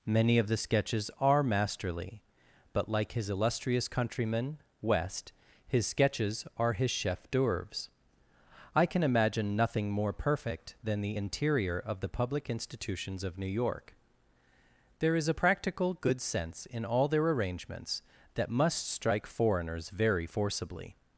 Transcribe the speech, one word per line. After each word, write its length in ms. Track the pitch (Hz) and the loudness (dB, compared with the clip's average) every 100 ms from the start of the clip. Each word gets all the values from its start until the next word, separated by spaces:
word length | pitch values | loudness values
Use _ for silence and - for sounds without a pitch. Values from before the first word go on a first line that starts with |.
Many 340 | - 110 113 117 | 2 4 6 4
of 80 | 101 | 4
the 100 | 110 | -2
sketches 540 | - 110 - 110 104 - | 2 0 2 -2 -4 0
are 240 | 139 143 | 4 4
masterly; 800 | 139 101 104 - 92 85 90 107 _ _ _ _ _ | 4 2 0 -2 -4 -4 -8 -12 _ _ _ _ _
but 160 | 104 - | -4 0
like 220 | 107 107 | 0 0
his 180 | 120 101 | -2 -2
illustrious 580 | 98 113 - 131 123 - | 0 0 0 0 0 0
countryman, 720 | - 120 - 113 113 131 151 _ _ | -2 -2 -2 0 0 -2 -8 _ _
West, 500 | 110 95 87 - - _ _ _ - | 2 2 2 -8 -12 _ _ _ -2
his 180 | 123 | 0
sketches 640 | 104 - 139 - 104 110 - - | 0 2 2 2 -2 -4 -10 -2
are 160 | 117 | 0
his 160 | 95 127 | 0 -2
chef 400 | - 98 90 - | 0 -2 -4 -2
d'oeuvres. 600 | 131 131 87 98 - - _ _ _ _ _ _ - - | 0 2 0 -4 -10 -12 _ _ _ _ _ _ -20 -2
I 120 | 156 175 | 2 2
can 160 | 180 | 2
imagine 520 | 151 120 110 113 104 | 4 4 4 2 0
nothing 360 | 104 113 110 104 | 2 2 0 -2
more 200 | 101 104 | 0 -2
perfect 640 | 98 147 147 117 120 - - | 0 0 0 -2 -8 -10 -10
than 180 | 110 104 | -4 -2
the 180 | 104 107 | -2 -2
interior 640 | 101 - 151 143 92 87 | -4 -2 0 2 0 -2
of 180 | 104 95 | -4 -6
the 100 | 95 | -4
public 400 | - 123 147 - | -2 -2 -2 -4
institutions 760 | 117 - - - 92 - 95 | -6 -6 -8 -6 -6 -6 -6
of 120 | 95 90 | -6 -4
New 140 | 95 | -4
York. 460 | 101 120 - - - _ _ _ _ _ _ _ _ _ _ | 0 0 -2 -12 -20 _ _ _ _ _ _ _ _ _ _
There 160 | 160 165 | 2 2
is 100 | 156 | 0
a 80 | |
practical 640 | 160 180 190 196 - 180 | 2 2 2 -2 -2 -2
good 260 | 180 - 127 | 0 0 0
sense 460 | - 107 82 - - | -2 -4 -4 -8 -10
in 180 | 117 | -6
all 240 | 110 120 143 | 0 2 2
their 180 | 151 160 | 2 2
arrangements 760 | 143 95 90 - 85 - - _ - - | 0 0 -4 -8 -10 -8 -8 _ -20 -10
that 160 | - 104 | -4 -2
must 420 | 117 165 - - | 2 2 0 -6
strike 320 | - - 104 | -4 0 0
foreigners 640 | - - 113 92 82 82 80 | -2 0 2 4 0 -6 -8
very 380 | 92 110 92 | 0 2 2
forcibly. 720 | 85 110 104 - 87 90 87 - _ | 0 -2 -2 -2 -8 -10 -12 -16 _